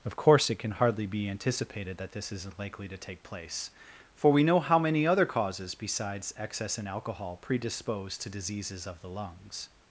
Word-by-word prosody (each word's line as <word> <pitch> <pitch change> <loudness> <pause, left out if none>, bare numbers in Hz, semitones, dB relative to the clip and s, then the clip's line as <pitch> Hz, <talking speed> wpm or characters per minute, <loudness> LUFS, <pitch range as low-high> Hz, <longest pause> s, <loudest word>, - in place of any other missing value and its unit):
Of - - -6
course 150 -2 +8
it 115 - -2
can 110 -2 -4
hardly 110 -1 +2
be 105 0 -3
anticipated 100 -2 -4
that 95 0 -10
this 105 +1 -7
isn't 100 -1 -10
likely 100 -1 -9
to 95 0 -11
take 95 -1 -12
place, - - -7 0.5
for 150 - +6
we 145 0 +7
know 170 +3 +6
how 165 -1 +5
many 155 -1 +3
other 180 +2 +6
causes 95 - -3
besides 100 -2 -4
excess 110 0 -4
in 105 -3 -7
alcohol 95 -3 -7
predispose 115 -6 -3
to 115 - -6
diseases 100 -1 -6
of 90 -3 -11
the 90 - -13
lungs. 95 +1 -10
105 Hz, 190 wpm, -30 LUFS, 95-120 Hz, 0.5 s, course